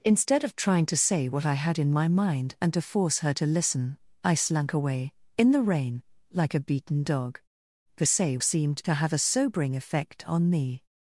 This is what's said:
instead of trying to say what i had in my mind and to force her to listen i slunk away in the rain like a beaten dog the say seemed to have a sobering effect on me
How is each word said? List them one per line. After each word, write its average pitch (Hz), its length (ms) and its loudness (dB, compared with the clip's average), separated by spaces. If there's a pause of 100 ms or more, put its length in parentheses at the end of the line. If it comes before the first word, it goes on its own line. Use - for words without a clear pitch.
instead 247 400 2
of 269 120 -6
trying 180 320 2
to 151 100 -2
say 143 320 0
what 143 160 -2
i 147 80 2
had 156 240 0
in 143 140 2
my 151 160 2
mind 165 540 0
and 170 120 0
to 175 80 0
force 180 380 -2
her 147 160 0
to 151 100 -2
listen 143 520 -2 (260)
i 180 100 2
slunk 151 400 0
away 139 400 -2 (240)
in 240 140 6
the 277 100 4
rain 139 420 -2 (280)
like 170 220 0
a 156 60 2
beaten 143 440 -2
dog 131 360 -4 (580)
the 165 80 0
say 143 340 0
seemed 147 380 -2
to 160 160 -2
have 156 180 0
a 151 60 0
sobering 180 580 -2
effect - 500 -6
on 170 240 0
me 131 340 -2 (180)